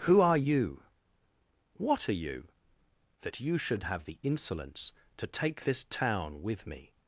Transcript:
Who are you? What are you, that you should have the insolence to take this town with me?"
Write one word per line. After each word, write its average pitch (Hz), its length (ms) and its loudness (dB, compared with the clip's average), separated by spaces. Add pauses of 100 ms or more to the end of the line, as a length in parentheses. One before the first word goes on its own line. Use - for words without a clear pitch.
Who 185 140 8
are 170 180 6
you? 135 440 2 (960)
What 269 320 0
are 110 40 0
you, 71 340 -6 (720)
that - 180 -8
you 156 200 -2
should 101 240 -2
have 87 220 -4
the 85 180 -10
insolence 87 720 -4 (240)
to - 100 -6
take - 380 -2
this 131 180 2
town 85 580 -2
with 101 280 -4
me?" 69 240 -12 (140)